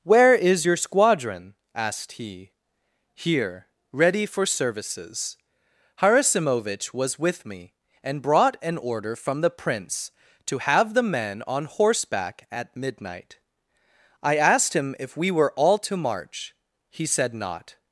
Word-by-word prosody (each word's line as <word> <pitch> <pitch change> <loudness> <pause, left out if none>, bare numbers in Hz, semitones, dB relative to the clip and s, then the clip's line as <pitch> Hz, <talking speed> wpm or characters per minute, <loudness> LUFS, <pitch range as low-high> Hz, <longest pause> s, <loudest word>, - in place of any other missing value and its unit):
"Where 250 +3 +8
is 185 -6 +3
your 175 0 +3
squadron?" 125 - +1 0.2
asked 110 -2 -5
he. 95 -5 -14 0.6
"Here, 120 - -3 0.2
ready 175 +9 +3
for 195 -1 -2
services. 115 - -3 0.6
Harasimovich 165 - +2
was 130 +1 -3
with 175 +3 -2
me, 95 -3 -16 0.3
and 135 +2 -6
brought 155 - +4
an 165 0 -4
order 115 -4 -6
from 135 +5 -5
the 170 +1 +2
prince 170 - -5 0.3
to - - -3
have 220 -1 +2
the 255 - +4
men 110 - -4
on 135 +3 -3
horseback 215 +8 -1
at 120 +1 -9
midnight. 105 -9 -10 0.8
I 145 +1 +2
asked 215 - +5
him 140 -5 -2
if 130 +1 -11
we 170 +5 0
were 155 -5 +2
all 170 +10 +4
to 210 -2 -5
march; 115 - -6 0.4
he 160 - -7
said 125 -6 0
not. 100 -5 -10
145 Hz, 135 wpm, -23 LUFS, 115-185 Hz, 0.8 s, Where